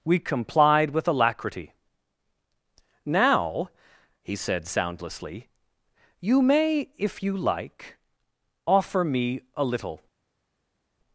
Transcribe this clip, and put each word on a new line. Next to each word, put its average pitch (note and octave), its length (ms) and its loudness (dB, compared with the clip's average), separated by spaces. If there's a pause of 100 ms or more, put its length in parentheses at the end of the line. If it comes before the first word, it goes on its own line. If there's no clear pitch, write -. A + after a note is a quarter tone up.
We E3+ 140 2
complied D3+ 720 2
with D#3 160 -2
alacrity. A2+ 640 0 (1300)
Now D3+ 640 0 (540)
(he G2+ 140 -6
said F2+ 280 -4
soundlessly), F2 840 -6 (720)
you B3 200 2
may D4+ 560 2
if - 240 -6
you G3 140 -2
like G#2 640 -4 (680)
offer F#3 380 2
me B2+ 380 -2 (160)
a C#3+ 80 0
little. G#2+ 360 -6 (1120)